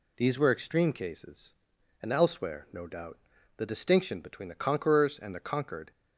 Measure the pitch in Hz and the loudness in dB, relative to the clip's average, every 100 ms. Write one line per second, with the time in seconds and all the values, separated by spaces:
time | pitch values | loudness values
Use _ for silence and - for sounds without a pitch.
0 | _ _ 123 127 143 120 - 165 170 - | _ _ 0 4 4 4 0 2 2 0
1 | 92 78 - 76 - _ _ _ _ _ | -6 -8 -16 -18 -20 _ _ _ _ _
2 | 110 139 170 - 90 73 - 87 85 85 | -4 2 2 2 -6 -8 -12 -12 -10 -10
3 | 85 - _ _ _ - 104 110 - 185 | -12 -14 _ _ _ -8 -6 -6 4 4
4 | 185 92 - - 92 82 - 147 160 151 | 4 -8 -10 -14 -14 -4 -2 0 4 4
5 | 147 - 104 87 - 147 139 82 80 _ | 4 -2 -10 -10 -6 -6 -6 -10 -12 _
6 | _ | _